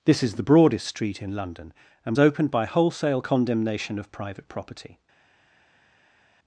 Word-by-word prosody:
This 155 -3 +3
is 120 -6 -1
the - - -6
broadest 155 +2 +5
street 105 -4 -6
in 100 -1 -9
London 85 -5 -11 0.3
and 115 - -3
opened 150 +1 +4
by 115 -2 -1
wholesale 160 -5 0
condemnation 110 -5 -2
of 100 0 -14
private 100 -2 -13
property. - - -15
115 Hz, 140 wpm, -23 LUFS, 105-145 Hz, 0.3 s, broadest